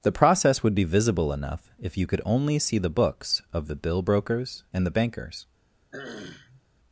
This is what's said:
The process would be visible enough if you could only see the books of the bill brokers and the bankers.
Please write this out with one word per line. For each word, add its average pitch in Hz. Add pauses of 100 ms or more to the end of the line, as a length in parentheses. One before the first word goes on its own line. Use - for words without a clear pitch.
The 107
process 147
would 110
be 98
visible 87
enough 71
if -
you 90
could -
only 143
see 113
the 90
books - (100)
of 76
the 76
bill 85
brokers 104
and 90
the 85
bankers. - (1500)